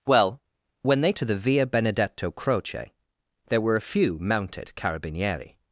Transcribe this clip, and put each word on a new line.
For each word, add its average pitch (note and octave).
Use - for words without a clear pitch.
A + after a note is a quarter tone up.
Well, A#2
when C3+
they F3+
to -
the G#2+
Via C3
Benedetto G#2+
Croce, -
there A2+
were A2
a G#2+
few C3
mounted G2+
carabinieri. E2